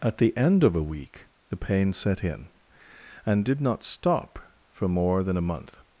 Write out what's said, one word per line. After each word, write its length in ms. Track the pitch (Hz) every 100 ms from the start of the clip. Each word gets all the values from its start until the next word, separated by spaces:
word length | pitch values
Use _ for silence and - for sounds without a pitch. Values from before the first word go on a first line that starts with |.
At 140 | 117 -
the 180 | 117
end 280 | - 139 196
of 120 | 139
a 60 | 82
week 460 | 76 76 65 - - _ _
the 80 | 92
pain 360 | - 98 98
set 300 | 92 101 92
in, 240 | 90 - - _ _ _ - - - -
and 220 | - 104
did 160 | 107 143
not 220 | 135 113
stop 560 | - - 175 170 - - - _ _
for 180 | - 95
more 340 | 90 90 92
than 160 | 95 90
a 40 |
month. 360 | 87 78 - - _ _